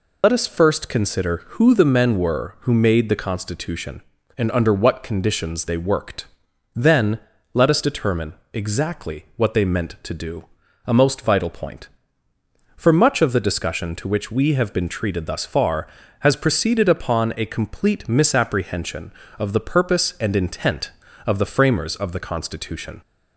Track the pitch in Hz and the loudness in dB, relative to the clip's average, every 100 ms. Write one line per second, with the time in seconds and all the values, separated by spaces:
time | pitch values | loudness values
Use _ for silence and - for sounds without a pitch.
0 | _ _ 214 240 - - 160 151 - 117 | _ _ 2 2 -2 4 4 4 -2 -2
1 | 101 - 87 85 - - 233 226 151 123 | 0 -2 -2 -4 -8 2 4 6 4 4
2 | 123 101 85 76 60 - 123 117 113 113 | 4 2 0 -2 -6 -6 0 4 4 4
3 | 110 104 - 90 - 87 - 82 - 117 | 2 -2 -2 -6 -6 -8 -6 -8 -8 -12
4 | _ _ _ - 113 120 110 98 107 - | _ _ _ -4 -2 2 2 4 2 0
5 | - 101 104 - 85 82 - 85 90 92 | -4 -2 -2 -2 -6 -6 -4 -4 -2 -2
6 | - - - _ _ _ _ 120 139 151 | -4 -16 -16 _ _ _ _ 0 4 4
7 | 107 110 _ _ _ 120 135 147 147 - | 2 -2 _ _ _ 2 2 2 -2 -2
8 | 104 85 80 87 _ 117 104 107 156 165 | -4 -2 -6 -12 _ -6 -4 -2 -2 -6
9 | - 78 _ - 110 110 95 87 82 - | -10 -10 _ -2 0 2 2 0 -2 -10
10 | - 82 80 82 - _ _ _ - 120 | -12 -10 -8 -10 -16 _ _ _ 0 4
11 | 135 - - 98 85 - 71 - - _ | 4 2 0 0 0 -8 -12 -12 -20 _
12 | _ _ _ _ _ _ _ - 165 160 | _ _ _ _ _ _ _ 0 4 6
13 | 254 - 147 120 101 - 87 - 85 82 | 4 4 2 2 0 -2 -4 -4 -6 -6
14 | 98 104 - 117 147 135 107 92 87 - | -4 -4 -2 -2 0 0 -2 -2 -4 -4
15 | 110 87 80 76 - 143 107 80 - - | -4 -4 -6 -8 -2 0 0 -2 -6 -20
16 | - _ 151 135 156 - 220 226 180 160 | -20 _ 0 2 0 0 0 2 2 2
17 | - 113 113 113 110 - 107 - 208 202 | 0 0 0 -4 -6 -4 -4 0 -2 -2
18 | - 120 151 131 117 104 - 87 82 78 | 0 2 2 2 0 -2 -2 -6 -6 -10
19 | 82 - - - 104 104 - 175 180 180 | -14 -20 -20 -6 -2 -2 2 0 2 0
20 | - - 98 98 90 - - 78 - _ | -2 -2 0 0 0 -2 -2 -2 -10 _
21 | - - - 98 98 - 135 104 78 - | -20 -10 -4 -2 -2 2 2 2 -2 -6
22 | 98 87 - 82 - 78 - 80 - 69 | -6 -6 -6 -8 -6 -10 -10 -10 -10 -16
23 | _ _ _ | _ _ _